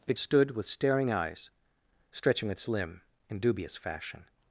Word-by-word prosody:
It - - +1
stood 140 -1 +5
with 110 -5 -5
staring 135 -2 +2
eyes, 110 - -3 0.6
stretching 110 - +2
its 95 - -5
limb 90 -6 -3 0.3
in 105 - -7
dubious 120 +3 0
fashion. - - -8
110 Hz, 145 wpm, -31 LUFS, 100-135 Hz, 0.6 s, stood